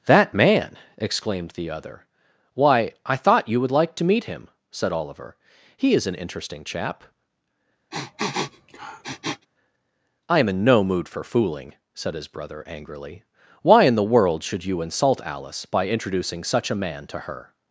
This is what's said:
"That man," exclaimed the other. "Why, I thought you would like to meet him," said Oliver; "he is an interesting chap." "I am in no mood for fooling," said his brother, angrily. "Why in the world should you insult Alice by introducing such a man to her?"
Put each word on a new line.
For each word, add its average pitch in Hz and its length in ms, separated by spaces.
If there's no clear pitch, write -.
"That 190 260
man," 131 440
exclaimed 92 540
the 82 180
other. - 360
"Why, 127 380
I 131 100
thought 202 320
you 117 140
would 127 100
like 160 240
to - 80
meet 196 200
him," 69 260
said 95 200
Oliver; 73 440
"he 262 160
is 143 140
an 92 80
interesting 82 480
chap." - 400
"I 170 100
am 120 100
in 95 160
no 117 200
mood 92 240
for - 160
fooling," 78 500
said 85 200
his 76 140
brother, 76 400
angrily. 73 560
"Why 208 220
in 123 120
the 104 80
world 98 400
should 90 200
you 92 160
insult 98 460
Alice 71 400
by 95 220
introducing 87 560
such - 260
a 110 60
man 78 320
to - 120
her?" 64 320